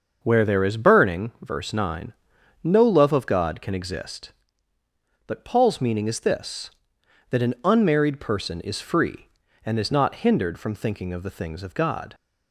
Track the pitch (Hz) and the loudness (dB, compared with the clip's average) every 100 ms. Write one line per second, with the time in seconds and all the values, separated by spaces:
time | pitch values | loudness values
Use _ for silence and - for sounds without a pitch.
0 | _ _ 113 113 104 98 95 110 143 220 | _ _ 2 2 4 2 0 2 6 6
1 | 110 85 113 _ - 71 - 107 95 80 | 4 0 -6 _ -8 -8 -4 -4 -4 -6
2 | 76 _ _ _ _ _ 160 202 240 170 | -12 _ _ _ _ _ 0 4 6 6
3 | 143 147 - 95 82 80 - 95 90 76 | 4 2 0 0 0 -4 -6 -6 -6 -10
4 | - - - _ _ _ _ _ _ _ | -10 -18 -20 _ _ _ _ _ _ _
5 | _ _ - 113 - 240 247 - 123 107 | _ _ -12 -12 -2 2 2 2 -2 0
6 | 107 113 208 - - - - _ _ _ | -2 -2 -2 -4 -6 -14 -14 _ _ _
7 | _ _ _ 131 120 123 175 233 196 151 | _ _ _ -2 0 0 2 4 4 4
8 | 147 139 - 101 - 87 - - - 170 | 2 -2 -4 -4 -4 -8 -8 -10 -2 0
9 | 117 - _ _ _ _ 110 110 101 143 | 0 -4 _ _ _ _ -4 -4 0 0
10 | 135 - 233 196 90 80 113 101 113 101 | 0 0 0 2 0 -4 -8 -4 -6 -6
11 | 90 90 92 - 85 80 95 - 160 95 | -8 -6 -8 -8 -10 -8 -8 -4 -2 -4
12 | - - _ _ _ | -10 -20 _ _ _